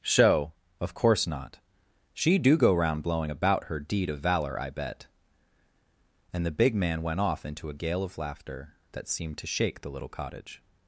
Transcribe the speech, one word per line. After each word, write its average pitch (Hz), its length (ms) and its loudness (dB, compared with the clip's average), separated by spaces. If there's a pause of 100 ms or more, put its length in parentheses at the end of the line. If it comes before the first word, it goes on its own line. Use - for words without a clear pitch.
Sho! 85 500 4 (260)
Of - 160 -4
course 113 320 4
not. 69 320 -8 (520)
She 185 280 2
do 139 180 6
go 113 160 6
'round 80 300 2
blowing 82 280 0
about 92 360 0
her 78 160 -4
deed 92 280 -2
of 73 120 -6
valor, 78 360 0
I 65 120 -6
bet!" 69 380 -8 (1300)
and 87 140 -2
the 80 60 0
big 113 200 2
man 85 300 0
went 82 160 -2
off 92 260 -2
into 78 240 -8
a 73 40 -6
gale 82 320 -2
of 90 120 -10
laughter 73 580 -10 (180)
that - 160 -10
seemed 78 300 -6
to - 80 -10
shake - 340 -4
the 73 100 -10
little 67 160 -10
cottage. - 560 -12 (240)